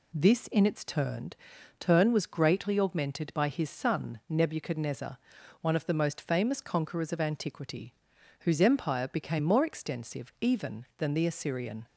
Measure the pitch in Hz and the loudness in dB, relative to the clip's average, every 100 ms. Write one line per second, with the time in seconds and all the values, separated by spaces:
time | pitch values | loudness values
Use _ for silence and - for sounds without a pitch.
0 | _ 151 170 233 - 214 196 - - - | _ 4 4 4 2 4 4 2 -6 -2
1 | 131 117 139 - - - - _ - 170 | -2 -4 -10 -14 -20 -20 -20 _ 4 6
2 | 214 233 - - 156 190 202 202 196 170 | 6 4 0 2 4 4 0 0 0 0
3 | 143 - 151 - 147 - 156 - 247 165 | -4 -4 -6 -2 -2 -2 -6 -2 -2 -2
4 | 123 117 _ 160 165 160 - 160 151 139 | -4 -10 _ 0 0 0 -6 -4 -2 -4
5 | 131 131 _ - - - 160 160 - 156 | -8 -12 _ -20 -20 -4 0 0 0 0
6 | 147 - - 170 226 277 - 175 156 170 | 0 -2 -2 0 0 -2 -2 -4 -2 -4
7 | 160 165 156 151 147 - 139 - - _ | -4 -2 -2 -4 -8 -8 -12 -10 -14 _
8 | _ _ - _ - 151 202 269 - 127 | _ _ -20 _ -2 4 4 4 0 -2
9 | 131 156 - 160 151 214 311 - - 123 | -2 -6 -4 -2 2 2 2 -4 -6 -6
10 | 117 135 123 _ 240 247 135 110 127 _ | -8 -12 -12 _ 0 0 -2 -8 -12 _
11 | 151 151 170 - 151 127 120 110 113 | -2 0 0 -2 -6 -4 -6 -10 -12